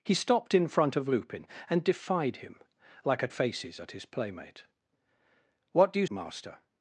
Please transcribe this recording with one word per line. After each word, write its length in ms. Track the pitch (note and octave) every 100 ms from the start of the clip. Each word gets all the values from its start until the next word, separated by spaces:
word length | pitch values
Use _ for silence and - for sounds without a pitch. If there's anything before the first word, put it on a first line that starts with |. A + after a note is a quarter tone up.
He 100 | -
stopped 400 | F#3 - A#3+ -
in 140 | F#3+ E3+
front 280 | - D3+
of 120 | C#3+ C3+
Lupin 380 | B2 - F2+ - - -
and 140 | F3
defied 540 | E3 F3 - F#3 C#3 -
him, 220 | - - _ _ - -
like 160 | C#3+ B2+
a 60 | B2+
faces 500 | - B2 - - -
at 140 | E2+
his 140 | - -
playmate: 580 | - G#2 F2 C#2 - - _ _ _ _ _ _ _ _ _ _
"What 200 | D#3+ F#3+
do 80 | G3
you 60 | G3
master?" 480 | G2 E2 - - - _ _